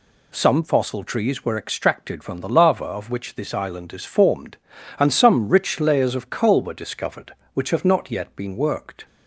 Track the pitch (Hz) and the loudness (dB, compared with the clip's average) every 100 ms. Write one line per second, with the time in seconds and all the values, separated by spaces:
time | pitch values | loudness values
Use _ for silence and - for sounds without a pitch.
0 | _ _ _ - 135 139 160 127 101 107 | _ _ _ 0 2 2 0 -2 0 -8
1 | 92 117 110 135 - 110 - - 175 - | -6 -4 -2 -4 -4 -6 -6 -2 -2 -2
2 | - - - 90 98 135 170 113 - 101 | -10 -10 -10 -10 0 4 4 2 -6 -8
3 | 107 123 - - 104 107 98 90 87 92 | -6 -8 -8 -10 -6 -4 -4 -6 -10 -12
4 | - - 190 78 69 - _ - - - | -4 4 4 4 -8 -20 _ -20 -20 0
5 | 143 - 240 147 104 180 - - 151 143 | 2 6 6 6 4 2 2 -2 2 2
6 | 131 127 - - 226 160 90 82 82 - | 2 -2 -8 0 2 2 0 -10 -12 -8
7 | 85 - - - _ - 135 160 185 190 | -8 -8 -20 -20 _ -6 -2 0 2 0
8 | - 104 87 - 98 95 151 113 - - | -2 -6 -6 -10 -10 -4 -4 -4 -8 -20
9 | - _ | -20 _